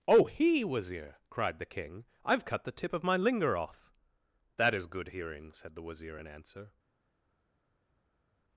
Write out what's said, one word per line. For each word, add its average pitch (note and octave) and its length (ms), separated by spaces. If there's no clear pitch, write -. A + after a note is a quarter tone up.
'Oh A3 180
he, D#4 400
wazir!' F2+ 540
cried F2+ 300
the E2 60
king, F2 400
'I've B3 200
cut - 200
the B2+ 60
tip - 220
of E3 100
my F#3 140
linger F#3 400
off!' - 340
'That A2+ 180
is F2+ 120
good F2+ 220
hearing!' D#2+ 420
said D#2 240
the E2 80
wazir D#2+ 360
in D2+ 100
answer. D#2+ 460